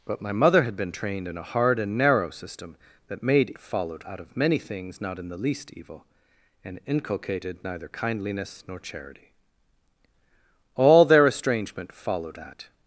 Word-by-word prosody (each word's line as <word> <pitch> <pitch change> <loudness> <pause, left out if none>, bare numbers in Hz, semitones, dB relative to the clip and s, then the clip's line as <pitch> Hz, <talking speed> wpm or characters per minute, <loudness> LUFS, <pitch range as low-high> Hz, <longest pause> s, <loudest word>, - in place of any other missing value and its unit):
But - - -7
my 105 0 -7
mother 160 - +5
had 120 -4 -6
been 95 -2 -6
trained 100 -1 -7
in 85 0 -10
a 85 - -11
hard 120 +4 +1
and 105 0 -4
narrow 140 -1 +3
system - - -15 0.3
that - - -11
made 135 +1 +2
followed 80 -3 -7
out 95 -1 -12
of 85 +5 -18
many 150 +2 +2
things 95 -3 -12
not 95 -2 -7
in 90 -1 -11
the 90 - -11
least 135 +8 -5
evil, - - -18 0.6
and 90 -1 -13
inculcated 100 - -5
neither 90 -3 -9
kindliness 100 -3 -6
nor 95 -1 -12
charity. 70 -5 -15 1.4
All 155 +6 +9
their 150 -3 +8
estrangement 120 -5 -3
followed 80 -3 -7
that. - - -16
100 Hz, 165 wpm, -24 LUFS, 90-130 Hz, 1.4 s, All